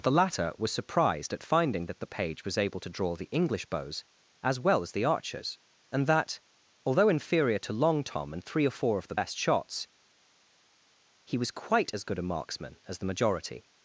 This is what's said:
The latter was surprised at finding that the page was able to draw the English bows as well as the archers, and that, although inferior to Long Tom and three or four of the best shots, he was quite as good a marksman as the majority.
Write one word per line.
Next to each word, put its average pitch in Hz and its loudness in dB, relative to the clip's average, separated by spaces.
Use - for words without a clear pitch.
The 131 4
latter 151 2
was 110 0
surprised 95 2
at - -6
finding 139 2
that 87 -8
the - -10
page 82 -4
was 95 -2
able 104 0
to 95 -8
draw 87 -2
the 85 -8
English 143 0
bows 73 -6
as 127 0
well 143 2
as 87 -8
the 104 0
archers, - -4
and 135 0
that, 156 2
although 160 4
inferior 147 2
to - -6
Long 147 2
Tom 73 -6
and 87 -6
three 151 0
or 127 2
four 110 0
of 90 -6
the - -2
best 98 -2
shots, - 0
he 127 -2
was 120 0
quite - 0
as - -6
good 92 -4
a 87 -2
marksman 80 -6
as 92 -8
the 98 -6
majority. 95 -2